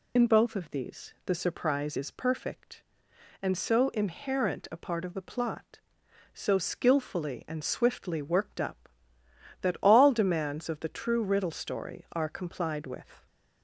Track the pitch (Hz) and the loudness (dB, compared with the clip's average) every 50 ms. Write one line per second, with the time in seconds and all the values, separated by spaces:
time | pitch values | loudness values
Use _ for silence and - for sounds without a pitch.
0 | _ _ _ 254 240 226 226 214 233 233 - 202 170 - - 139 127 - - - | _ _ _ 2 4 6 6 4 4 4 -2 -6 -6 -4 -6 -6 -6 -6 -10 -14
1 | - - _ _ _ - 175 - - 180 - - - 160 143 143 147 151 - 139 | -18 -18 _ _ _ -4 -4 0 -2 -4 -4 0 -2 -2 -2 0 -4 -4 -4 -4
2 | 143 - _ - - 254 254 - - - - _ _ _ - - _ _ _ _ | -6 -6 _ -2 0 0 0 0 -4 -10 -10 _ _ _ -20 -20 _ _ _ _
3 | _ _ _ _ - - - _ - 190 185 185 - - 226 233 262 262 - 220 | _ _ _ _ -20 -20 -16 _ -2 -2 -2 -2 0 0 2 2 2 2 2 0
4 | 208 185 156 - - 269 262 269 247 180 123 147 - - 175 - - - 175 165 | -2 -2 -4 -8 -6 -4 -2 0 0 0 -2 -4 -8 -12 -12 -10 -6 -4 -4 -4
5 | 165 180 175 196 - - - 247 240 226 - - _ _ - - _ _ _ _ | -4 -6 -8 -10 -10 -6 -4 -4 -4 -4 -4 -8 _ _ -20 -20 _ _ _ _
6 | _ _ _ - - _ _ - - - 196 190 - - - _ - 247 269 277 | _ _ _ -20 -20 _ _ -6 0 2 2 2 2 -4 -6 _ 4 4 6 4
7 | - - - 175 147 147 127 117 - - 160 156 147 - - - 233 247 - - | 2 -2 -4 -4 -4 -4 -6 -8 -8 -8 -8 -6 -4 -6 -2 2 2 0 0 0
8 | - 185 165 156 143 147 170 190 208 _ _ - 151 127 - _ _ - _ _ | -6 -4 -4 -4 -2 0 0 0 0 _ _ -4 -4 -4 -4 _ _ -20 _ _
9 | _ _ _ _ _ _ _ _ - - - _ - 180 180 - - 196 214 240 | _ _ _ _ _ _ _ _ -20 -20 -14 _ -2 -2 -2 4 6 8 8 10
10 | 277 285 240 226 202 190 175 160 151 147 143 151 - - 160 - - 160 _ - | 8 8 6 4 2 2 2 0 0 -2 -4 -4 -4 -6 -6 -4 -6 -8 _ -6
11 | - 240 233 233 220 185 196 202 190 170 - - - - 131 117 - 101 - - | -2 0 0 0 2 2 0 0 0 -2 -4 -6 -8 -6 -6 -6 -6 -8 -10 -12
12 | - _ - 170 156 151 _ - 185 175 - - 175 160 151 147 151 135 123 - | -16 _ -4 -4 -4 -4 _ -8 -8 -8 -4 -4 -4 -2 -2 -6 -6 -8 -10 -10
13 | - - - - _ _ _ _ _ _ _ _ | -12 -18 -20 -20 _ _ _ _ _ _ _ _